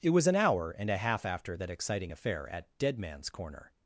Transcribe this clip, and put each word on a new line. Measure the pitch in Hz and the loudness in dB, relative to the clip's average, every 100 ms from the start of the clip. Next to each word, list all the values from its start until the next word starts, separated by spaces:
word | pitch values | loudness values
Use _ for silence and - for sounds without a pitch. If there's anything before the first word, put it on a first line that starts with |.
It | 170 | 6
was | 175 | 6
an | 165 | 6
hour | 190 214 92 82 | 4 4 4 0
and | 85 104 | -2 0
a | 98 | 0
half | 117 110 98 | 2 0 0
after | 90 - 87 | -4 -4 -6
that | 90 | -6
exciting | 87 - 101 90 | -6 -2 -2 -2
affair | 80 120 82 65 | -4 -2 -2 -4
at | 87 - _ | -10 -12 _
"Dead | 139 120 | -2 -2
Man's | 87 73 - | -8 -8 -10
Corner." | - 82 71 - _ | -8 -10 -10 -18 _